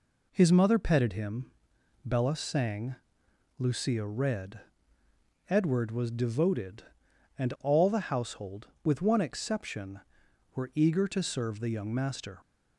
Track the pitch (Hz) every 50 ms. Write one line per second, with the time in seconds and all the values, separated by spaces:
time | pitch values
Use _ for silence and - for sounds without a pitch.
0 | _ _ _ _ _ _ _ - 185 165 180 180 190 202 226 214 - - 165 139
1 | 123 113 90 104 107 101 104 123 135 - _ _ _ _ _ _ _ _ _ _
2 | _ 120 123 120 120 131 156 - - - - 147 123 113 104 104 113 135 127 -
3 | _ _ _ _ _ _ _ _ _ _ _ - 123 123 120 - - 143 123 110
4 | 104 104 104 117 139 139 120 98 95 98 110 104 - _ _ _ _ _ _ _
5 | _ _ _ _ _ _ _ _ _ - 180 208 190 156 127 120 117 107 110 120
6 | 120 117 117 117 123 117 113 127 160 190 185 123 95 92 104 110 - - _ _
7 | _ _ _ _ _ _ _ - 170 - - _ - 139 147 156 175 196 220 214
8 | 170 - 139 123 120 - - - 104 95 98 104 - - _ _ _ 156 143 -
9 | 180 208 226 220 175 123 - - - - 220 214 - - - 110 98 95 98 101
10 | - _ _ _ _ _ _ _ _ _ _ 131 131 127 _ 151 156 165 160 185
11 | 196 190 - 190 175 - - 131 117 113 107 104 117 117 113 107 101 107 113 127
12 | 135 139 127 - - 104 95 - _ _ _ _ _ _ _